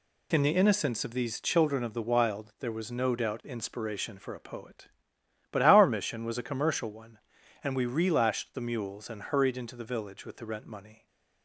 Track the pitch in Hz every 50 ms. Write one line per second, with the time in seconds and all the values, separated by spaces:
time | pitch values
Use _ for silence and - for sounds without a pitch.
0 | _ _ _ _ _ _ - 147 139 147 - 185 190 214 196 - - 135 117 -
1 | - 120 117 127 123 113 110 - - - - 175 160 147 143 131 120 113 107 120
2 | 107 113 120 120 120 113 101 107 107 110 _ _ - 120 110 113 110 107 120 123
3 | 131 131 123 117 120 107 107 117 - 165 127 117 - - - 123 110 107 107 98
4 | - - 101 98 - - 104 85 _ - - 104 98 - - - - _ _ _
5 | _ _ _ _ _ _ _ _ _ _ - 131 127 147 185 214 196 147 113 101
6 | - - - 113 113 117 113 120 120 - 139 131 143 165 - - 131 107 104 110
7 | 113 117 113 - _ _ _ _ _ - - _ - 143 131 131 123 120 123 151
8 | 180 185 165 131 117 110 101 - - _ _ 127 120 120 120 113 101 98 98 104
9 | - - 113 104 - - - 139 135 131 120 127 123 113 131 120 117 113 127 113
10 | 104 101 98 - - 117 - - 117 107 107 107 127 - 107 101 98 107 107 _
11 | _ _ _ _ _ _ _ _